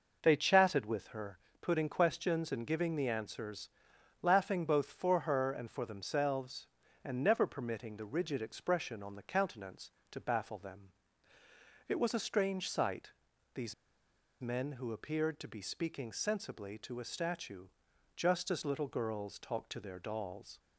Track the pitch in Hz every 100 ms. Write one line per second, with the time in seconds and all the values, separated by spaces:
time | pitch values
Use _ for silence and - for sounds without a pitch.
0 | _ _ 165 147 - 190 190 139 107 107
1 | - 110 101 92 _ _ - 160 156 -
2 | 170 - 185 165 165 120 117 156 170 156
3 | 131 113 104 - 107 101 - _ _ -
4 | _ _ 175 190 - 185 156 147 135 -
5 | 180 180 143 135 131 135 117 - 120 101
6 | - 147 143 135 127 - - _ _ _
7 | 139 123 156 226 185 - 120 113 117 104
8 | 107 151 156 139 110 - - 175 - 110
9 | 101 101 - 190 196 113 95 92 - _
10 | _ - 110 117 - 101 95 95 98 _
11 | _ _ _ - - - - - - -
12 | 233 220 - 214 196 190 - - 113 95
13 | - _ _ _ _ - 117 - _ _
14 | _ _ _ _ 120 123 139 127 123 110
15 | - 156 160 156 123 107 - - 165 165
16 | 117 - - 214 - - 101 107 - 120
17 | 117 - 170 175 - 92 95 _ _ _
18 | _ - 170 180 - 175 147 139 139 127
19 | 113 107 101 - - 117 - 117 95 92
20 | 110 110 95 98 - - _